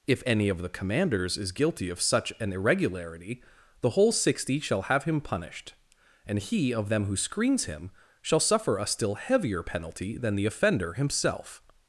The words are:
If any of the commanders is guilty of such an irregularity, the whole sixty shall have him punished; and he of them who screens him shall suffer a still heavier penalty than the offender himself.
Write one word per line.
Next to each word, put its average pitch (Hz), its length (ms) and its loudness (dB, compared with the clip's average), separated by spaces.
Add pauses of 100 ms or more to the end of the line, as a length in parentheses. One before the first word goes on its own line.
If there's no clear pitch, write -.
If 127 180 2
any 107 240 4
of 90 100 0
the 90 100 -4
commanders 101 680 0
is 95 140 -4
guilty 131 380 0
of 87 120 -6
such - 380 0
an 104 140 -4
irregularity, 95 920 -2 (380)
the - 100 4
whole 214 200 6
sixty 147 480 0
shall 101 240 -2
have 135 200 0
him 156 180 0
punished; - 520 -8 (520)
and 104 140 0
he 135 340 0
of 110 140 -2
them 107 160 2
who 98 140 -2
screens 254 480 0
him 78 260 -8 (300)
shall - 180 2
suffer 170 380 2
a 101 100 -2
still 104 280 -2
heavier 156 460 0
penalty 82 560 -6
than 113 180 0
the 101 100 2
offender 110 480 2
himself. - 680 -2 (280)